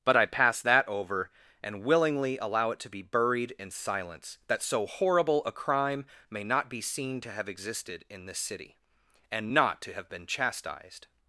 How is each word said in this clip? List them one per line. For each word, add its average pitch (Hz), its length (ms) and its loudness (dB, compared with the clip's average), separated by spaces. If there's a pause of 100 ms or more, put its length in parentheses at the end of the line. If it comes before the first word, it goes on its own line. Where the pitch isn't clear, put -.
But 127 140 6
I 113 80 8
pass 120 360 4
that 123 260 6
over, 98 420 -2 (320)
and 104 220 -8
willingly 143 560 2
allow 110 320 0
it - 80 -6
to 120 100 -14
be 101 120 -10
buried 120 580 0
in 98 120 -12
silence, 90 760 -6
that 113 160 0
so 110 220 0
horrible 170 600 2
a 113 60 -2
crime 139 540 -2 (240)
may 104 140 -8
not 131 260 0
be 117 120 -8
seen 131 400 -6
to 117 100 -12
have 101 160 -6
existed 95 640 -8
in 95 160 -14
this 92 140 -10
city, - 380 -10 (520)
and 110 240 -4
not 135 300 4
to - 100 -10
have 92 160 -10
been 87 180 -12
chastised. - 800 -6 (220)